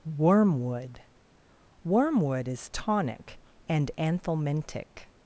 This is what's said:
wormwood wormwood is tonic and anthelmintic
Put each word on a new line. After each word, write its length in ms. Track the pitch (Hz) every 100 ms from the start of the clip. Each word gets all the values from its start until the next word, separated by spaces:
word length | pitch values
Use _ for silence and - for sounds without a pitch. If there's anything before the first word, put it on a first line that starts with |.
wormwood 960 | 160 147 160 208 208 139 123 120 127 120 - _ _ _ _ _ _ _
wormwood 640 | 165 208 302 285 143 131 127
is 220 | 127 -
tonic 720 | - - 214 160 - - - - _ -
and 220 | 156 139 -
anthelmintic 1040 | 160 175 - 160 147 151 - - - - - _